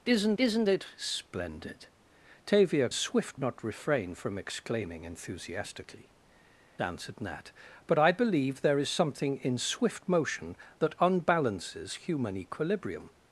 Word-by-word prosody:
"Isn't 215 -3 +4
isn't 230 -4 +4
it 190 -1 +3
splendid!" 420 0 -6 0.6
Tavia 195 -7 +5
swift 225 - 0
not 125 -4 -4
refrain 110 - -1
from 100 +3 -6
exclaiming 90 -4 -6
enthusiastically," 85 0 -10 0.7
"Answered - - -5
Nat, - - -9 0.4
"but 170 - +4
I 160 +4 +8
believe 150 - +1
there 140 -1 +4
is 140 - +1
something 145 -5 0
in 130 -3 -1
swift 220 - 0
motion 140 - 0 0.3
that 160 - +1
unbalances 170 - +2
human 125 - -3
equilibrium. 155 - -4
155 Hz, 115 wpm, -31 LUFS, 120-195 Hz, 0.7 s, I